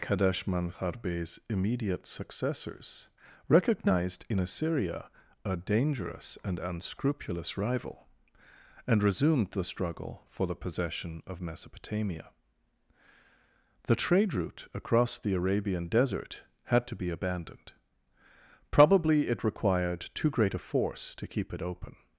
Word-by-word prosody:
Kadashman 95 -2 +1
Kharbe's 90 -4 -4
immediate 105 -1 -1
successors - - -3 0.4
recognized 90 0 +4
in 105 -4 +1
Assyria 100 - 0 0.3
a 95 - -1
dangerous 115 - -1
and 90 -3 -3
unscrupulous 90 - -3
rival, 120 +5 -3 0.8
and 110 -3 +4
resumed 110 - +4
the 95 -3 -2
struggle 85 -1 -5
for - - -2
the - - -4
possession 80 -1 -4
of 95 -1 -9
Mesopotamia. 90 +2 -5 1.5
The - - +4
trade 190 +2 +4
route 85 -2 -4
across 120 +1 +2
the 100 -3 -1
Arabian 95 -1 0
desert 120 +7 +1 0.2
had 120 0 +3
to - - -5
be 90 -2 -3
abandoned. 90 -1 -5 1.0
Probably 155 -1 +7
it 120 -5 -1
required 90 -4 0
too 155 - +2
great 110 -8 +2
a - - -1
force - - -2
to - - -8
keep - - -4
it - - -6
open. 90 0 -7
95 Hz, 115 wpm, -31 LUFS, 90-120 Hz, 1.5 s, Probably